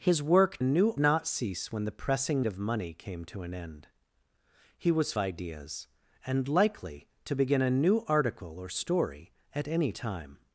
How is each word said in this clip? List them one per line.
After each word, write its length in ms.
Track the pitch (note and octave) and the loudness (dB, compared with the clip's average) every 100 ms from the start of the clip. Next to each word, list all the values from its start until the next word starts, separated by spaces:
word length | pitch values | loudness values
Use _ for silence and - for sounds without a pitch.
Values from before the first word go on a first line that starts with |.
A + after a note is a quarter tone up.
His 220 | - D#3+ | 2 2
work 360 | D3 F3+ F#3+ - | 4 6 4 2
new 360 | B2+ D3+ G#3+ C#3+ | 2 4 2 4
not 300 | D3 D#3+ - | 2 2 -2
cease 420 | - A2 F#2 - | -4 -4 -4 -6
when 140 | G#2+ | -4
the 80 | G#2+ | -4
pressing 540 | - - C3+ - C#3+ | -4 -2 -2 0 0
of 140 | A#2 F#2+ | 0 -2
money 340 | G#2 A2+ F2 | -2 -2 -4
came 320 | D#2+ - F2 | -8 -8 -8
to 160 | E2 G2 | -8 -8
an 140 | F2 | -8
end. 320 | F2+ E2+ D2+ - _ _ _ _ _ _ _ _ _ | -8 -8 -12 -18 _ _ _ _ _ _ _ _ _
He 140 | F3 | 0
was 220 | D#3+ D3+ - | 2 0 0
ideas, 680 | F#2+ F2 F2 D#2 D2 - - _ _ _ | -2 -2 -8 -8 -10 -12 -14 _ _ _
and 240 | - C3+ C3 | -4 -2 2
likely 600 | D#3+ G#3+ - F2 D2 _ _ | 2 2 0 -12 -12 _ _
to 100 | - | -6
begin 280 | C3+ C3 C3+ | 0 2 4
a 60 | B2+ | 4
new 360 | C3 E3 A3 A3+ | 4 4 2 2
article 540 | D3+ B2+ - E2+ E2 | 2 2 -2 -10 -8
or 80 | F#2 | -8
story 640 | - - F3+ G2+ C#2+ E2 _ _ D3 | -8 -2 0 0 -4 -18 _ _ -8
at 100 | C#3+ | -2
any 240 | E3 C#3+ | 0 0
time. 480 | - A#2 F#2 D2 C#2+ _ | -2 -6 -6 -8 -18 _